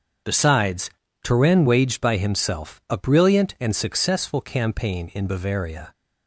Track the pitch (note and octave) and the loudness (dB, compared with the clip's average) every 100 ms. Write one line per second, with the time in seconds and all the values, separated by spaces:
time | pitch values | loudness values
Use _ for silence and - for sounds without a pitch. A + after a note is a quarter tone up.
0 | _ _ - - D3+ C3+ G2+ F2+ - _ | _ _ -6 0 2 2 0 -4 -10 _
1 | _ _ - A#2+ D3 F#3 C#3+ A#2+ C3 - | _ _ 0 2 4 4 4 4 2 0
2 | A#2+ G#2+ G#2 G2+ - E2+ E2+ - _ A2 | -2 0 -2 -2 -4 -6 -10 -18 _ -4
3 | - D3 F#3 G3 G3 - A#2 G2+ G2+ - | 2 4 6 4 0 -2 -4 -2 -4 -4
4 | - F#3 - C#3 - C3 A2+ - A2 F2+ | -2 -2 -2 -6 -4 -4 -2 -2 -4 -4
5 | E2+ G#2+ G2 F#2+ F#2+ G2+ E2+ D#2 D2+ _ | -6 -6 -4 -4 -2 -4 -4 -10 -14 _
6 | _ _ | _ _